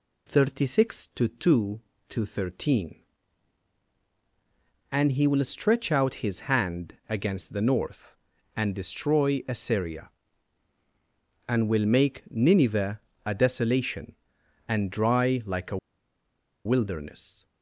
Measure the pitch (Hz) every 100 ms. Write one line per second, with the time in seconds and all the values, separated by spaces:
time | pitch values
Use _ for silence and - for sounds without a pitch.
0 | _ _ - 147 135 - 135 - 220 -
1 | - - 113 - 175 131 101 107 _ _
2 | _ - 104 - 92 - 147 123 85 -
3 | _ _ _ _ _ _ _ _ _ _
4 | _ _ _ _ _ _ _ _ _ 139
5 | 147 131 143 139 135 - - 233 - 147
6 | 135 - 110 90 - 135 95 87 87 -
7 | - 107 101 95 - 101 113 127 - -
8 | - _ _ _ _ - 107 98 92 -
9 | 147 151 139 139 - 120 - 107 85 76
10 | - _ _ _ _ _ _ _ _ _
11 | _ _ _ _ - 117 107 110 107 123
12 | 143 - - 113 135 196 123 104 98 101
13 | _ _ 107 104 123 - 117 131 123 -
14 | - - _ _ _ _ - 110 101 101
15 | 110 123 127 131 101 92 - 95 _ _
16 | _ _ _ _ _ _ 101 127 104 82
17 | 73 - - - - _